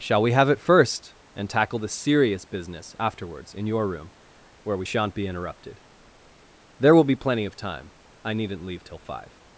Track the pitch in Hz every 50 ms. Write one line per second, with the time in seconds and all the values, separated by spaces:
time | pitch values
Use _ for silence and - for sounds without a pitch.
0 | - - 117 104 110 120 120 131 139 139 147 139 - - 180 180 139 - - -
1 | - - - - - _ - - 101 98 - 113 110 - - 113 107 104 - -
2 | - 143 147 147 139 113 98 90 - _ - 95 87 92 85 80 - - - -
3 | 113 110 - - 113 107 78 69 65 - - 98 104 107 110 110 107 98 87 78
4 | 76 98 - - - - - - - - - - - 107 101 92 95 - - 113
5 | 107 104 - 107 101 95 90 87 90 82 - - - - - - - - - -
6 | - - _ - - - - _ - - - _ - _ - _ 123 147 165 165
7 | 151 139 135 127 - 135 123 113 104 95 - - - 98 85 65 69 78 - -
8 | _ - - - - 113 107 110 110 98 101 82 87 95 90 87 - - 87 -
9 | - - 71 57 50 - - - - - -